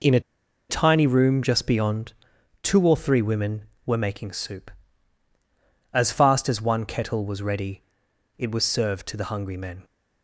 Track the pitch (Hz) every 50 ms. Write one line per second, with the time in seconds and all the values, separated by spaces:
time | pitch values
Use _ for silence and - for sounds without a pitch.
0 | - 147 127 120 - _ _ _ _ _ _ _ _ _ - - - 160 160 160
1 | 151 135 123 127 131 131 135 135 127 - 120 - - - 123 107 107 107 107 110
2 | 113 - _ _ _ _ _ _ _ _ _ _ - - - 202 180 170 160 -
3 | - - 135 123 107 107 110 107 104 104 107 107 104 _ _ _ _ 127 120 113
4 | 107 101 101 - 117 98 - - - - 101 92 _ - - - _ _ _ _
5 | _ _ _ _ _ _ _ _ _ _ _ _ _ _ _ _ _ _ - 127
6 | 120 - - - 147 135 135 127 - - 120 107 110 117 113 113 110 - - -
7 | 110 - 120 110 101 101 101 98 101 104 101 98 98 98 98 _ _ _ _ _
8 | _ _ _ _ _ _ _ - 123 113 110 113 - - - 127 113 104 98 92
9 | - - - 104 98 - 107 101 101 95 95 92 92 92 87 92 - _ _ _
10 | _ _ _ _